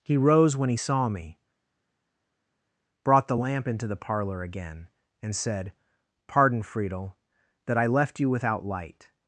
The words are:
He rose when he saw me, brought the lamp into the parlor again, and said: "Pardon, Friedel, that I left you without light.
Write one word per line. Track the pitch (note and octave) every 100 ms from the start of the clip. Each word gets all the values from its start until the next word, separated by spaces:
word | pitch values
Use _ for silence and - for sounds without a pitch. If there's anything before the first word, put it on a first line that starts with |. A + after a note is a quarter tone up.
He | - C#3+
rose | C#3 D#3 D#3+ C3+
when | C3
he |
saw | A#2 - C3+ B2
me, | G2 D#2+ - _ _ _ _ _ _ _ _ _ _ _ _ _ _ _ _
brought | - C3+ -
the |
lamp | A#2+ B2+ C#3 B2+
into | A2 A2+
the | G2
parlor | - G#2+ G2 F#2+
again, | F2+ F#2 E2+ D#2+ E2 _ _ _
and | G#2+
said: | G#2 A#2+ G2+ F#2+ _ _ _ _ _ -
"Pardon, | C#3 C3+ A#2+
Friedel, | G#2 A2 G2 F#2 G2 - _ _ _ _ -
that | A#2
I |
left | A#2 C3 C#3+ -
you | C#3
without | B2 A#2 G#2+
light. | G2+ F#2+ E2 - - _